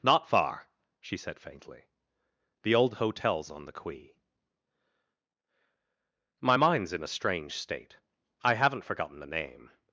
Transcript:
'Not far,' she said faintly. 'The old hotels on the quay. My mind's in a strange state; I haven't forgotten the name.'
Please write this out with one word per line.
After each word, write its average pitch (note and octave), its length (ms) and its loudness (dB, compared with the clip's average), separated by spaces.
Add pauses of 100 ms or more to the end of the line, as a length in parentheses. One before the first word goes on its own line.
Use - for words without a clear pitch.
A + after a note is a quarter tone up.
'Not C#3+ 240 4
far,' E2 420 0 (300)
she - 180 -8
said - 220 -12
faintly. C#2 460 -18 (760)
'The A2 120 4
old A#2+ 200 4
hotels G#2+ 560 -2
on D2 140 -12
the C#2+ 60 -14
quay. - 440 -12 (2250)
My B2+ 180 4
mind's C3 380 4
in E2 100 -4
a D2 40 -8
strange E2 480 -4
state; - 420 -10 (460)
I B2 120 4
haven't B2 300 0
forgotten D2 340 -6
the C#2+ 80 -14
name.' C2+ 440 -8 (220)